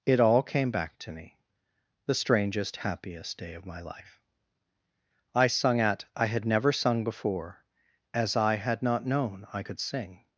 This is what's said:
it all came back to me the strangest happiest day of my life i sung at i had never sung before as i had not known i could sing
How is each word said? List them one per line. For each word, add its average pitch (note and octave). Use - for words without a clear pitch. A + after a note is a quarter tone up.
it C3
all A#2+
came C3+
back E2+
to -
me D#2+
the C#3
strangest G#2
happiest F2
day E2+
of F2+
my F2
life -
i B2
sung A#2+
at G#2+
i A#2+
had G#2+
never A2+
sung A#2+
before F#2+
as A2+
i A2
had G#2+
not A#2+
known A#2
i G2
could F#2+
sing G2